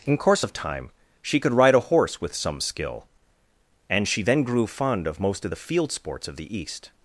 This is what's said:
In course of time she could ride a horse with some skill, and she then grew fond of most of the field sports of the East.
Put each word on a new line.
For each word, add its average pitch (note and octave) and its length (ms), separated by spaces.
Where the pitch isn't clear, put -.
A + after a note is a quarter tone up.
In C#3 100
course F#3+ 280
of A#2 100
time C#2 380
she D3 200
could C3+ 120
ride C3 220
a B2 140
horse C#3+ 320
with E2+ 120
some D2 280
skill, B1+ 460
and G2 180
she - 160
then B2+ 220
grew A#2+ 220
fond A2+ 400
of D#2 120
most G2 260
of F#2+ 60
the - 140
field E3 280
sports - 380
of D2+ 80
the D#2+ 220
East. - 320